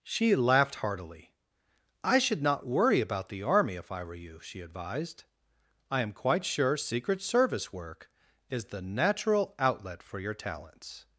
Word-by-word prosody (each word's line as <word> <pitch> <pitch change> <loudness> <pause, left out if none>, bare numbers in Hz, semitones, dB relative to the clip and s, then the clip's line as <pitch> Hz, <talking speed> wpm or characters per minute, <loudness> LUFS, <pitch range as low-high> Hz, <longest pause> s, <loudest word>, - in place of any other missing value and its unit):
She 225 -3 +3
laughed 130 +3 +5
heartily. 90 -6 -7 0.7
"I 260 - +5
should 245 - +1
not 145 -1 +1
worry 125 - +4
about 95 -1 -4
the 100 -1 -8
army 180 - +3
if 90 - -13
I 90 -1 -6
were 85 0 -12
you," 85 -2 -15
she 95 - -12
advised. 95 - -8 0.6
"I 135 -1 +1
am 105 -3 -4
quite 135 - 0
sure 145 -1 +1
secret 145 - -2
service 240 +6 +2
work 85 -4 -13 0.4
is 120 -5 -5
the 100 -2 -10
natural 205 - +1
outlet 105 -10 -1
for 100 - -11
your 105 +3 -5
talents." - - -11
120 Hz, 160 wpm, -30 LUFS, -, 0.7 s, laughed